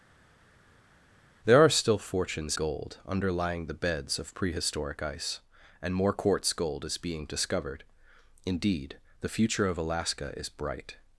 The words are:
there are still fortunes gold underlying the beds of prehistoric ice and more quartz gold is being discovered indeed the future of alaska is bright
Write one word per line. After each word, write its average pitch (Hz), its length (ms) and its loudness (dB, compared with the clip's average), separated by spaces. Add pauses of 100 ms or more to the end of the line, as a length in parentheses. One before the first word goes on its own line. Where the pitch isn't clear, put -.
(1400)
there 120 160 10
are 160 80 10
still 110 300 4
fortunes 80 580 -2
gold - 440 -4 (100)
underlying 87 600 0
the 80 80 -6
beds 78 420 -2
of - 160 -8
prehistoric 80 720 -2
ice 76 360 -6 (400)
and 90 140 -2
more 95 200 4
quartz - 420 2
gold 73 320 -4
is 78 100 -4
being 80 300 -6
discovered 73 580 -4 (640)
indeed 87 500 -2 (240)
the - 80 -6
future 110 380 2
of 87 120 0
alaska 82 600 -4
is 73 100 -10
bright - 480 -8 (240)